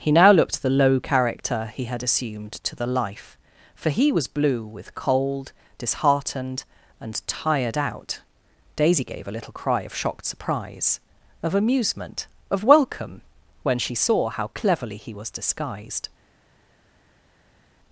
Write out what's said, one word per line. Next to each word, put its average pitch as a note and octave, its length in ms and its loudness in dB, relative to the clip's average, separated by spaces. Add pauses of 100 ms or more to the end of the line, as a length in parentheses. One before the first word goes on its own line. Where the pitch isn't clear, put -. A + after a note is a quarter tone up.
He D3+ 100 2
now F3 200 10
looked F3 320 4
the C3+ 80 2
low C3+ 280 4
character A#2+ 760 -2
he B2+ 80 -6
had A2+ 180 -6
assumed G#2+ 520 -4
to - 220 -10
the A#2+ 120 -4
life, A#2+ 500 -4 (380)
for - 160 0
he B3 200 2
was F3 160 0
blue C3+ 380 0
with G#2+ 300 -14
cold, C3+ 560 0 (260)
disheartened, C3 880 -2 (360)
and A2+ 280 -8
tired C3+ 500 0
out. - 420 -4 (560)
Daisy D3+ 280 4
gave - 240 -8
a G2+ 40 -6
little G#2+ 220 -10
cry A#2+ 300 0
of - 120 -12
shocked - 320 -4
surprise, - 760 -4 (420)
of E3 120 -2
amusement, G#3 720 -2 (220)
of F#3+ 140 -2
welcome, B3 560 4 (420)
when B2+ 160 2
she - 160 -4
saw C#3+ 360 2
how G#2+ 240 -4
cleverly B2+ 420 0
he G#2+ 180 -12
was G#2 180 -10
disguised. - 800 -8 (1800)